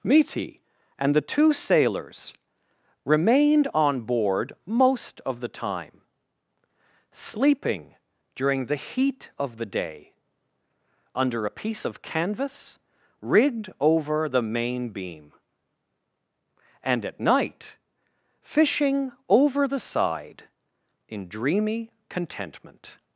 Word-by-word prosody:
Miti 300 +4 +2 0.4
and 140 +1 +2
the 150 - +2
two 305 +1 +5
sailors 285 - +1 0.7
remained 275 - +5
on 145 -4 +2
board 110 -4 0
most 255 +5 +2
of 130 -2 -4
the 120 - -5
time, - - -7 1.1
sleeping 255 - -1 0.4
during 135 0 0
the 145 +2 -2
heat 265 +1 -2
of 135 -5 -5
the 115 - -4
day 100 - -6 1.0
under 125 -4 -1
a 105 - -1
piece 220 - -6
of - - -6
canvas 210 +12 -4 0.4
rigged 230 -8 +3
over 155 0 +2
the 125 -2 +2
main 120 +2 -2
beam, 85 -7 -10 1.5
and - - 0
at - - -8
night - - 0 0.7
fishing 280 -3 +2 0.2
over 280 +2 +5
the 275 0 -2
side - - -3 0.7
in 100 -4 -8
dreamy 210 - -1 0.2
contentment. 105 - -9
155 Hz, 100 wpm, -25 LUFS, -, 1.5 s, two